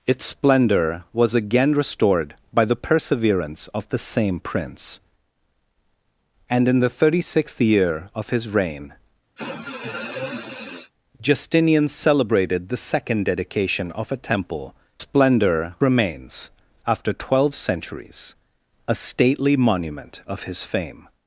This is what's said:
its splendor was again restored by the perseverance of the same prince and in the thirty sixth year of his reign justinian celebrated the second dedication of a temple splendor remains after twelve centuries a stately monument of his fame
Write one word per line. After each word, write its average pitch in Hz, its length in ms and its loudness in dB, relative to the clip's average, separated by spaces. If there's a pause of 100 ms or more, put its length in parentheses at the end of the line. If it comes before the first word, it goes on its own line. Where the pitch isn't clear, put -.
its 127 180 0
splendor 101 760 2 (100)
was 117 220 2
again 120 380 2
restored 98 640 0 (160)
by 113 140 4
the 113 100 0
perseverance 107 920 0
of - 220 -6
the 120 100 -2
same 98 400 -2
prince - 600 -6 (1500)
and 123 180 2
in 127 120 4
the 123 100 4
thirty 156 320 2
sixth - 400 -2
year 95 540 2
of 110 160 -8
his 117 180 -2
reign 80 460 -2 (2250)
justinian 156 680 2
celebrated 98 840 2
the 123 60 -2
second 117 480 -2
dedication 92 680 -2
of - 180 -8
a 135 60 -4
temple 85 580 -6 (220)
splendor 101 840 2
remains 101 680 -2 (360)
after 110 260 -2
twelve 139 440 0
centuries - 800 -6 (500)
a 117 80 0
stately 139 600 2
monument 85 720 -2
of 98 160 -8
his 92 180 -4
fame - 460 -6 (180)